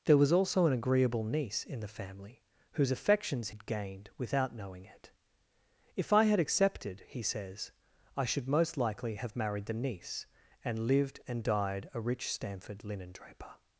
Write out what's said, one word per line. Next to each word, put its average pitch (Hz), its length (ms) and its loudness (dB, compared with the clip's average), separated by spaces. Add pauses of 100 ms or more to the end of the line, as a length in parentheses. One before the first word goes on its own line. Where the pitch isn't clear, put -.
There 147 120 10
was 139 140 6
also 180 340 4
an 143 80 4
agreeable 123 500 2
niece 117 400 -2
in 151 160 -8
the 107 80 -6
family, 98 540 -12 (320)
whose 139 160 2
affections 131 600 0
had - 180 -14
gained 101 500 -6
without 127 380 0
knowing 95 300 -10
it. - 260 -20 (840)
"If - 160 -2
I 208 120 6
had 214 160 4
accepted," 147 680 0
he 123 140 -8
says, 98 500 -6 (460)
"I 135 80 0
should 123 220 -2
most 151 300 2
likely 113 380 -2
have 110 200 -6
married 104 320 -2
the 110 60 -2
niece, 113 520 -6 (380)
and 113 240 -2
lived 139 400 2
and 120 160 -4
died 101 500 0
a 120 60 -4
rich 120 320 -2
Stamford 101 520 -8
linen 98 280 -6
draper." - 440 -16 (240)